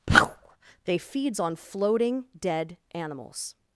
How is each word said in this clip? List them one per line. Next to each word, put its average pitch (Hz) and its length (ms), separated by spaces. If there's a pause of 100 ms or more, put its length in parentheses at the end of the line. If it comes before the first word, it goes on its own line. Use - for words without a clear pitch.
(840)
They 196 120
feeds 269 420
on 165 160
floating 226 680 (140)
dead 165 380 (160)
animals. 151 600 (200)